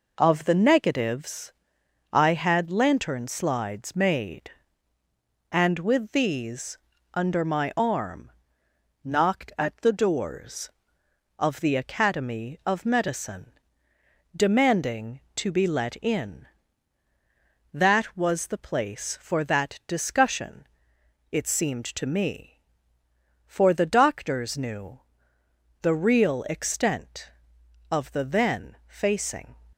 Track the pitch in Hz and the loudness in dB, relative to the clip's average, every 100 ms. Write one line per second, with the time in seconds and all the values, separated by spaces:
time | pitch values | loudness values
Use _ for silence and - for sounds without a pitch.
0 | _ - 160 156 - 170 233 320 180 135 | _ 2 4 4 2 4 6 6 4 -2
1 | 113 127 - - - _ _ _ _ _ | -2 -4 -8 -14 -16 _ _ _ _ _
2 | _ 135 156 165 170 170 165 190 277 277 | _ 4 4 4 2 2 2 2 2 2
3 | - 127 120 - 170 127 104 104 - 180 | 0 -6 -8 -4 -2 0 -2 -8 -8 0
4 | 190 147 101 73 - - _ _ _ _ | 0 0 -4 -12 -18 -20 _ _ _ _
5 | _ _ _ _ _ 175 175 170 180 262 | _ _ _ _ _ 2 2 2 0 0
6 | 214 285 233 139 117 123 - - _ _ | 0 0 0 -2 -6 -10 -12 -16 _ _
7 | _ 180 180 175 160 151 143 - 233 180 | _ -2 0 0 0 0 -2 0 0 0
8 | 98 87 65 _ _ _ _ _ _ _ | -4 -10 -18 _ _ _ _ _ _ _
9 | 135 143 170 196 - - 151 _ 233 202 | -2 2 2 0 -10 -4 -4 _ 0 2
10 | 208 147 87 64 - - - _ _ _ | 0 0 -4 -8 -14 -14 -14 _ _ _
11 | _ _ _ - 156 143 156 131 - - | _ _ _ -2 -2 0 0 0 -4 0
12 | 208 175 127 113 117 151 - 190 233 240 | 0 0 -6 -6 -8 -6 -4 -2 0 0
13 | 214 131 - 95 - _ _ _ _ _ | 0 -6 -10 -12 -16 _ _ _ _ _
14 | _ _ _ 175 202 220 269 208 143 113 | _ _ _ 0 4 6 4 4 0 -6
15 | 110 131 _ - 202 175 190 147 117 - | -10 -12 _ -8 -2 0 0 0 -4 -4
16 | 226 214 104 64 - _ _ _ _ _ | -2 -2 -4 -12 -20 _ _ _ _ _
17 | _ _ _ _ _ _ _ 143 185 208 | _ _ _ _ _ _ _ 2 4 4
18 | - - 175 170 - 214 - 143 101 104 | 0 -2 0 0 -4 -8 -4 -2 -2 -8
19 | - - - 165 151 147 139 - - 165 | -10 -10 -2 -2 2 0 0 -8 -8 -6
20 | - - 262 - - - - _ _ _ | -2 2 2 0 -8 -14 -20 _ _ _
21 | _ _ _ 135 - - 156 123 117 - | _ _ _ -4 -2 -2 -2 -4 -8 -6
22 | 135 175 180 78 - _ _ _ _ _ | -2 -2 -2 -6 -18 _ _ _ _ _
23 | _ _ _ _ _ - 190 170 165 233 | _ _ _ _ _ 2 2 4 2 4
24 | 285 - - 131 120 143 123 104 95 127 | 4 2 -6 -4 -4 -6 -6 -8 -12 -18
25 | _ _ _ _ _ _ _ _ 170 160 | _ _ _ _ _ _ _ _ 0 2
26 | 196 247 190 131 - - - - 226 117 | 4 4 4 0 -6 -6 -6 0 0 0
27 | - - - _ _ _ _ _ _ 156 | -8 -20 -20 _ _ _ _ _ _ -4
28 | 131 147 135 190 233 110 71 - _ - | -2 -4 -2 0 0 -2 -8 -20 _ -4
29 | 202 208 - - - - - | -2 0 -4 -10 -14 -20 -20